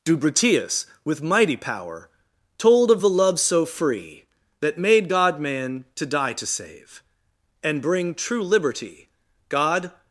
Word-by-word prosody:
Dubritius, 165 - +2 0.2
with 155 -1 -4
mighty 195 +8 +3
power, - - -10 0.5
Told 235 +1 +6
of 215 -3 +3
the 205 - +4
love 185 -1 +2
so 170 -2 +3
free, 115 - -5 0.3
That 150 +2 -2
made 215 0 +4
God 180 -3 +2
Man 130 -3 -6
to 155 - -5
die 135 -4 -2
to - - -7
save, - - -7 0.6
And 155 -2 -1
bring 175 +3 -2
true 235 +6 -4
liberty. 210 +3 -2 0.4
God 175 +5 0
170 Hz, 135 wpm, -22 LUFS, 150-200 Hz, 0.6 s, Told